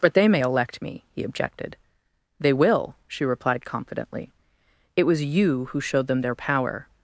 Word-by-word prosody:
"But 175 -3 +5
they 195 +4 +7
may 205 -9 +5
elect 125 -1 0
me," - - -11
he - - -7
objected. - - -6 0.6
"They 145 -2 +4
will," 140 - +3
she 150 - -5
replied 125 -1 0
confidently. - - -8 0.6
"It 180 - +5
was 160 -3 +2
you 145 -4 +2
who 145 +2 -5
showed 135 -1 0
them 130 -1 +1
their 125 -1 -2
power. 135 -2 -2
135 Hz, 170 wpm, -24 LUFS, 125-155 Hz, 0.6 s, they